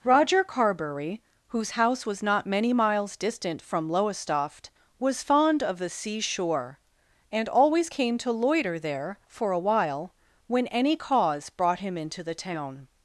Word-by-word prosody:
Roger 305 +10 +6
Carbury, 185 - -1 0.3
whose 225 -4 -3
house 235 +2 +2
was 205 -2 -4
not 205 -1 +2
many 205 +5 +1
miles 210 -4 +2
distant 190 -6 -4
from 160 -3 -4
Lowestoft, 165 -6 -2 0.3
was 260 0 0
fond 300 0 +4
of 185 - -2
the 180 -1 -4
sea 215 +4 -6
shore, 155 -10 -2 0.5
and 220 +1 -1
always 310 +7 +5
came 240 -5 0
to 240 +1 -3
loiter 240 - +1
there 155 +4 -6
for 215 -5 -3
a 180 - +1
while 175 -5 0 0.4
when 250 +1 +1
any 270 +7 +2
cause 165 - +1
brought 180 0 0
him 195 -2 -6
into 160 +3 -7
the 165 -1 -6
town. 145 -7 -8
205 Hz, 155 wpm, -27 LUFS, 165-245 Hz, 0.5 s, Roger